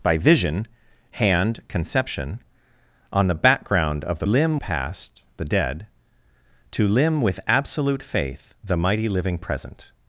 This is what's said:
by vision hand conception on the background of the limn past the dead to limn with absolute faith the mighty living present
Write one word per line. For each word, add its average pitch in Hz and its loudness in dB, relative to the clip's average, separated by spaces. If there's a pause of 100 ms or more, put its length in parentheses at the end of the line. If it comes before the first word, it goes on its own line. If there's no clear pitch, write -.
by 82 2
vision 95 2 (440)
hand 101 2
conception 85 -4 (680)
on 98 2
the 87 2
background 82 2
of 87 -4
the 95 0
limn 147 2
past 80 -6 (120)
the 82 -6
dead 78 -2 (880)
to 107 2
limn 147 2
with 104 0
absolute 139 0
faith 69 -4
the 95 0
mighty 104 0
living 92 0
present - -8 (160)